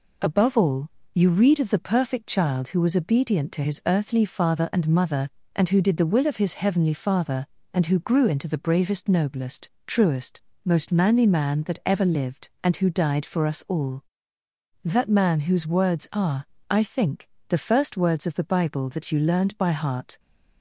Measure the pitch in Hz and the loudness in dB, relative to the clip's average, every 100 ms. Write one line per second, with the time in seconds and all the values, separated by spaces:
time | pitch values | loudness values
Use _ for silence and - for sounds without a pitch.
0 | _ _ 175 202 247 247 165 131 147 - | _ _ 0 2 2 2 0 -2 -6 -16
1 | - 175 180 170 254 302 220 - - 233 | -6 2 4 6 4 4 2 -2 0 0
2 | 254 254 - - 156 131 131 180 170 175 | 0 -6 -2 0 0 0 -2 0 0 0
3 | 160 233 262 190 139 - 143 147 - 190 | 0 0 2 0 -2 -4 -4 -2 0 -2
4 | 208 226 214 - 165 160 165 185 156 165 | 0 0 0 0 0 0 0 0 2 2
5 | 180 143 139 - - - 185 196 196 175 | 2 -2 -4 -10 -10 -2 2 2 2 0
6 | 165 220 294 233 202 - 202 175 160 151 | 0 2 0 0 -4 0 -2 2 0 0
7 | - 190 160 131 131 - _ 185 160 180 | -2 -2 -2 -4 -6 -16 _ -2 0 -2
8 | - 262 240 139 156 147 - 170 180 202 | 0 2 2 0 -2 -4 0 0 0 -2
9 | - 180 147 135 131 - - _ - - | 0 0 0 -4 -8 -8 -14 _ -6 0
10 | 196 131 - - - _ 185 170 - 170 | 2 0 -6 -12 -20 _ 0 0 2 2
11 | 185 240 226 170 143 147 156 170 - 190 | 4 4 4 2 0 -2 -4 -6 -2 0
12 | 185 156 127 127 - _ 180 - 190 170 | 0 0 -4 -8 -20 _ -4 0 0 0
13 | 156 143 - 170 151 151 - 175 135 131 | 0 0 -2 -2 -2 -2 -4 -4 -4 -6
14 | _ _ _ _ _ _ _ _ 170 214 | _ _ _ _ _ _ _ _ -2 -2
15 | 233 202 185 160 147 180 160 175 190 170 | 2 2 2 0 0 0 0 0 0 -2
16 | - 214 180 135 - - _ 202 214 - | -4 -2 -2 -4 -8 -20 _ -2 -2 -2
17 | 175 - - - _ 170 - 240 285 - | -2 -2 -14 -20 _ -4 2 0 0 -2
18 | 175 160 175 170 165 185 165 139 131 151 | 0 0 -4 -4 -2 0 0 -2 -4 -6
19 | - 147 156 180 196 - 180 151 147 127 | -4 0 2 2 0 -2 -2 0 -2 -4
20 | - - _ _ _ _ | -8 -20 _ _ _ _